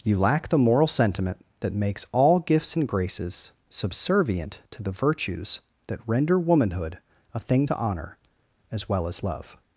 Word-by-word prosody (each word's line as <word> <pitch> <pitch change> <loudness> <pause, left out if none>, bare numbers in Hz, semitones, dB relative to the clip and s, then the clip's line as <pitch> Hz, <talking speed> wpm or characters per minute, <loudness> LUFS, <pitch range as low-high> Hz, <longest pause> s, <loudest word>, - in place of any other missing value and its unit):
You 105 -3 +2
lack 100 - +2
the 165 - +3
moral 125 +4 +5
sentiment 95 - 0
that - - -4
makes 100 0 -2
all 145 +8 +6
gifts 160 -2 +1
and 155 -4 +1
graces 90 -3 -2 0.2
subservient 100 - 0
to - - -12
the 95 - -4
virtues 100 - -2 0.3
that - - -7
render 145 +11 +3
womanhood 100 - +1 0.4
a 115 - -4
thing 130 +5 +1
to 155 +2 -1
honor 100 -8 -5 0.5
as 110 -2 -5
well 95 -5 -1
as 85 - 0
love. - - -7
115 Hz, 160 wpm, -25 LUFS, 95-155 Hz, 0.5 s, all